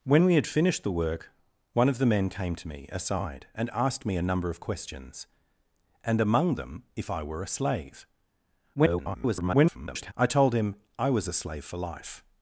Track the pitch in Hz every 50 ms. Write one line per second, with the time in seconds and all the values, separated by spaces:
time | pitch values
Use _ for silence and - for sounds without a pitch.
0 | _ 131 139 156 180 185 175 156 120 - - 151 170 185 - - - 104 90 85
1 | 82 80 80 82 - - _ _ _ _ _ _ _ _ _ 117 123 139 131 117
2 | 131 120 107 101 95 92 - - 95 87 85 - - 82 76 71 67 - - 92
3 | - - 101 - 98 80 69 - - _ _ 110 117 117 - 110 123 135 - -
4 | - 107 95 87 87 92 92 92 87 87 82 - - - 101 - - - - 69
5 | 65 65 - - - _ _ _ _ _ _ _ _ _ _ _ _ _ _ _
6 | - 117 113 110 110 104 113 127 170 180 135 - 65 62 73 - - _ _ 107
7 | - - 95 82 76 73 78 80 98 - - - 135 139 135 92 73 67 - -
8 | - _ _ _ _ _ _ _ _ _ _ _ _ _ _ 139 151 165 175 175
9 | - 98 95 - - 123 101 - 85 90 110 135 156 165 - - 69 67 64 -
10 | - - - - 123 123 - 143 139 131 113 117 107 104 98 - _ _ _ -
11 | 117 139 131 110 85 87 82 - - 87 78 73 - - - 87 87 87 76 -
12 | - - - - _ _ _ _